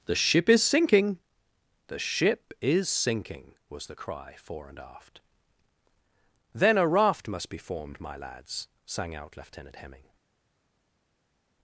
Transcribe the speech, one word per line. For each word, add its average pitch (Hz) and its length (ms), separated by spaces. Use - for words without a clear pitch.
"The - 100
ship - 340
is 226 140
sinking, 208 560
the - 120
ship - 600
is 170 300
sinking," 90 640
was 71 160
the 78 100
cry 69 460
fore 76 260
and 69 120
aft. - 420
"Then 202 240
a 175 100
raft 196 400
must 95 220
be 85 100
formed, 73 420
my 71 160
lads," 65 520
sang 85 280
out 76 220
Lieutenant - 400
Hemming. 67 340